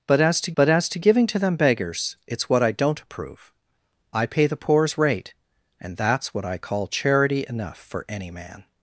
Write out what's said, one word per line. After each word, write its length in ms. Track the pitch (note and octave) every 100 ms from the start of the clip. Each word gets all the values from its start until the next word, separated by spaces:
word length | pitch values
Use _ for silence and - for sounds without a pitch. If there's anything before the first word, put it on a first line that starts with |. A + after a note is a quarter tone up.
| -
But 140 | C#3+
as 200 | D#3+ E3+
to 100 | - D#3+
but 140 | C#3+
as 200 | D#3+ -
to 100 | E3+
giving 280 | G3+ A3+ A3+
to 100 | G3
them 180 | F#3+ E3
beggars, 600 | D3 A#2 F2+ E2 - - -
it's 220 | A#2+ -
what 140 | B2
I 100 | A#2
don't 280 | G#2+ C#3+ D3+
approve; 520 | - - C#2 - - _ _ _ _ _ _
I 140 | A2+ A#2
pay 200 | - D3
the 100 | D3+
poor's 420 | - D3+ D#3 -
rate, 360 | D3+ A2+ - _ _ _ _ _
and 160 | F#2 F2
that's 380 | G#2+ C3 -
what 100 | G#2
I 140 | F#2+ F#2
call 280 | - G#2 F#2+
charity 580 | - C#3 C#3 C#3 C#3 -
enough 300 | A#2 F2+ -
for 260 | - F#2+ -
any 220 | G#2 F2+
man. 340 | F2 E2+ G2 - _